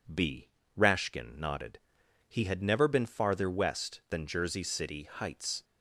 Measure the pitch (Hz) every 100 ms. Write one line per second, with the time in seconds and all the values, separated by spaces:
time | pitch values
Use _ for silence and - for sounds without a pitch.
0 | - 82 82 65 - _ _ - 101 95
1 | - - 58 62 78 69 60 - _ _
2 | _ _ _ - 95 92 101 110 147 139
3 | 117 - 104 95 92 92 90 - - -
4 | _ 85 76 90 87 95 85 - 78 73
5 | - - 98 - - - _ _